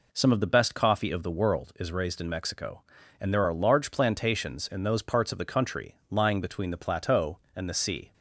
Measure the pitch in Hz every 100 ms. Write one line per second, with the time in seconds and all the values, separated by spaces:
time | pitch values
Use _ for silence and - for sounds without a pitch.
0 | _ - 135 113 98 123 117 - 113 101
1 | 98 85 90 82 107 78 64 - 85 90
2 | 90 - 85 82 - - 52 - _ -
3 | - _ 98 104 92 82 101 143 143 -
4 | 123 104 113 110 76 65 - 95 101 113
5 | - 120 110 92 90 131 127 - - _
6 | _ 101 107 98 90 - 90 87 - 82
7 | - 123 78 - _ - 92 82 - 78
8 | - _